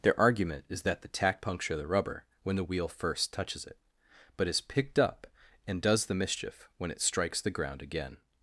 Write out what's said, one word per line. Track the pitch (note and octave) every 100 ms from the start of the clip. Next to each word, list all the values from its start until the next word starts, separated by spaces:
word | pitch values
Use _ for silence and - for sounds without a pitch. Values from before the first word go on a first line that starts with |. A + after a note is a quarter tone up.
Their | G#2 -
argument | A2+ A2 E2+ C#2+ -
is | -
that | - F2+
the | -
tack | - F#2+ F#2
puncture | G#2 F2+ - D#2
the | D2
rubber | G2 - - _ _
when | F#2+ G2
the |
wheel | F2 F2+ E2
first | - E2+ - -
touches | - F#2 E2+ -
it, | - _ _ _ - - -
but | F2+
is | -
picked | - - C#3 -
up | B2 - - _ - _ -
and | F#2
does | G#2+ A2 -
the |
mischief | F#2+ F#2+ - - - - _
when | F2
it | -
strikes | - - E2+ -
the | G#2
ground | F2 C#2+ C#2
again. | C#2+ D#2 C#2 - _ _